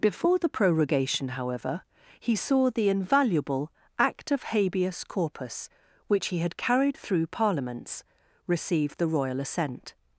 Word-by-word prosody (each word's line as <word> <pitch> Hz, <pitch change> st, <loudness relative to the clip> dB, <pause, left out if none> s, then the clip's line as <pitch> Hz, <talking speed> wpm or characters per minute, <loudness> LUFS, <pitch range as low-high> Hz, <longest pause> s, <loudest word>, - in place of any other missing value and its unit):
Before 340 Hz, -, +3 dB
the 335 Hz, -, +1 dB
prorogation, 150 Hz, -8 st, +2 dB
however, 125 Hz, +6 st, -4 dB, 0.4 s
he 235 Hz, -1 st, +1 dB
saw 260 Hz, +3 st, +3 dB
the 220 Hz, -5 st, +2 dB
invaluable 180 Hz, -, +2 dB, 0.3 s
Act 315 Hz, -, +1 dB
of 280 Hz, -2 st, +1 dB
Habeas 185 Hz, -4 st, 0 dB
Corpus, 150 Hz, -, -5 dB, 0.4 s
which 200 Hz, -1 st, +2 dB
he 180 Hz, -, -2 dB
had 170 Hz, 0 st, -2 dB
carried 270 Hz, +3 st, +2 dB
through 165 Hz, -4 st, -1 dB
parliaments, 145 Hz, -, -2 dB, 0.4 s
receive 165 Hz, -4 st, 0 dB
the 170 Hz, -, +1 dB
royal 135 Hz, -4 st, 0 dB
assent. 140 Hz, -2 st, -4 dB
175 Hz, 130 wpm, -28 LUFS, 140-215 Hz, 0.4 s, Before